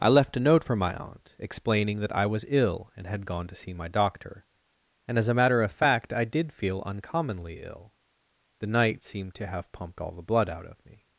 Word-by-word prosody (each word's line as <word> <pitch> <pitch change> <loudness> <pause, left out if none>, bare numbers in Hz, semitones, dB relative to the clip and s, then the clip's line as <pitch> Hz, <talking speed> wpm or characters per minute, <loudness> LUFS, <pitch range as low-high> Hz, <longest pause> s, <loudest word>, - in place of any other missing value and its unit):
I - - +7
left 135 +1 +6
a - - 0
note 155 +5 +6
for 120 -8 -1
my 90 -3 0
aunt, - - -15
explaining 105 -2 0
that 105 0 -3
I 100 +2 +3
was 110 +1 -2
ill 125 - +2
and 95 - -14
had 100 +1 -6
gone 90 -2 -6
to 95 - -15
see 90 +1 -11
my 85 -1 -9
doctor; 100 +1 -1 0.6
and 120 -1 +2
as 110 - +1
a 120 - +4
matter 125 -1 +5
of 105 -3 0
fact 115 0 +3
I 120 -1 +1
did 155 +6 -2
feel 95 -1 -3
uncommonly 100 - -5
ill - - -16 0.7
the 105 - -6
night 110 0 +2
seemed 95 -2 -10
to 110 - -7
have 90 -3 -8
pumped 90 0 -13
all - - -8
the 85 - -13
blood 110 +5 +2
out 80 -1 -9
of - - -21
me. - - -27
105 Hz, 225 wpm, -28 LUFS, 95-120 Hz, 0.7 s, I